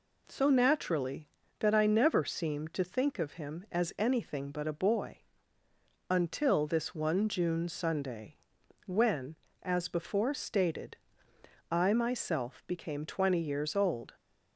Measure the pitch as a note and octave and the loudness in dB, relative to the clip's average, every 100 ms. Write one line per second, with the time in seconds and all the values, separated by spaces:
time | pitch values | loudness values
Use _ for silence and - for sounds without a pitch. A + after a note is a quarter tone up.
0 | _ _ - - C#4 B3+ B3+ D4+ - D#3 | _ _ -20 0 4 6 4 2 0 0
1 | C3 D3 D#3 _ _ _ G#3+ G#3+ G#3+ G#3+ | 0 -6 -12 _ _ _ 2 4 4 4
2 | C#4+ G3+ C#3+ - D#3+ D3 D#3 - F3+ - | 4 2 0 -4 -2 -2 -4 -4 -2 0
3 | C#4+ - D3+ - D3 D#3+ F#3+ F3 E3+ - | 0 0 -4 -4 -8 -8 -4 -2 -2 0
4 | A3+ B3+ - C#3+ C#3 D3 D3+ D3+ F#3+ A3+ | 0 0 -2 -6 -4 -4 -4 0 2 2
5 | B2+ - _ _ _ _ _ _ _ _ | -2 -12 _ _ _ _ _ _ _ _
6 | _ F3+ E3+ - D4 F3 D3+ D#3+ - D#3+ | _ 0 0 0 2 2 2 -2 -2 -4
7 | D#3 F3+ G#3+ - E3+ E3 E3+ - E3 D#3 | 0 0 0 0 0 0 -2 -4 -2 -2
8 | C#3 A2 A2 _ _ _ _ _ - F#3 | -4 -8 -10 _ _ _ _ _ -4 0
9 | A#3+ D3 C3 D#3+ _ _ F3+ F3+ - F3 | 2 0 -6 -12 _ _ -2 -2 0 -6
10 | - G3+ A#3+ C#4+ - G3 F3+ - A#2 - | -2 0 0 -4 -2 0 0 -2 -10 -14
11 | _ _ _ _ - - _ E3+ F#3 A#3 | _ _ _ _ -20 -20 _ 0 2 2
12 | A#3 B3 - D#3 B2 - - F3+ - D3 | 0 -2 -2 -2 -4 -10 -8 -6 -4 -6
13 | D#3 - F#3+ F3+ D#3 C#3+ D3+ G3+ G3 A#2+ | -6 0 2 2 0 -2 -2 0 0 0
14 | B2 _ _ _ _ | -8 _ _ _ _